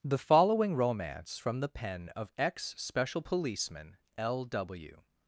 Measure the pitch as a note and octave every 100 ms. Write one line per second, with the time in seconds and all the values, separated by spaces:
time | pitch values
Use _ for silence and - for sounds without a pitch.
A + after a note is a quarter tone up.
0 | C#3+ C3+ - D#3 F#3+ A3 G#3 C#3+ B2 A2
1 | D#2+ C#2+ E2 - B2 B2 C#3+ - A2 F2+
2 | F2 - G#2+ - D3+ - - - - B2
3 | C3 E3+ - F3+ D3 G2 - D2+ D#2 F#2+
4 | _ - A2+ B2+ B2 A2 F#2 F2+ D2+ D2+
5 | _ _